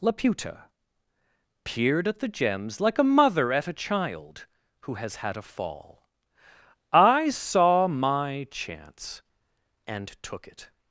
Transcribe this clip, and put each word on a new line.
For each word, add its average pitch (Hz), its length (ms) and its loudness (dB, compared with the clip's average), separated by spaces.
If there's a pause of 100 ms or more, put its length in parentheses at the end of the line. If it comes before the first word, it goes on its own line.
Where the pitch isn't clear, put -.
Laputa - 600 -2 (1000)
peered 143 440 0
at 208 120 -4
the 269 80 -4
gems 107 540 -4
like 220 160 2
a 294 60 4
mother 262 500 4
at 143 140 -2
a 175 60 -8
child 87 720 -6 (340)
who - 140 -8
has 104 220 -10
had 104 200 -6
a 104 60 -12
fall. - 680 -12 (840)
I 254 380 6
saw 180 580 4
my 139 640 -2
chance - 720 -14 (640)
and 101 380 -10
took - 240 -14
it. - 240 -20 (180)